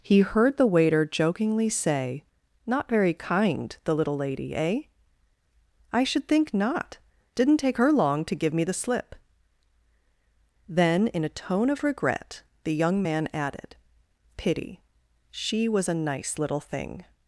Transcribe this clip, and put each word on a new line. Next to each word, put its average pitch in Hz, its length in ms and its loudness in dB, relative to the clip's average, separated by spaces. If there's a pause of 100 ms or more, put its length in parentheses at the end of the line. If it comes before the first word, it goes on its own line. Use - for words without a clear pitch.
He 196 200 6
heard 226 360 2
the 269 80 6
waiter 160 400 4
jokingly 214 640 0
say: 139 540 -2 (420)
"Not 254 240 -4
very 202 240 2
kind, 175 720 -2
the 165 100 0
little 147 240 -2
lady, 139 380 -6
eh?" 180 260 -2 (1120)
"I 240 100 2
should 277 240 -2
think 302 280 2
not! - 420 -2 (380)
Didn't 285 220 4
take 262 200 0
her 254 140 4
long 156 340 2
to - 100 -4
give 151 180 -2
me 165 100 2
the 175 100 -2
slip." - 420 -4 (1500)
Then 175 420 2
in 165 140 -2
a 156 140 -6
tone 208 320 -2
of 285 140 -4
regret - 580 -4 (220)
the 160 100 -4
young 170 300 0
man 160 320 -2
added: - 420 -8 (600)
"Pity, - 440 -4 (480)
she - 380 -4
was 202 220 0
a 165 160 -2
nice - 340 -6
little 147 220 -2
thing." - 420 -10 (240)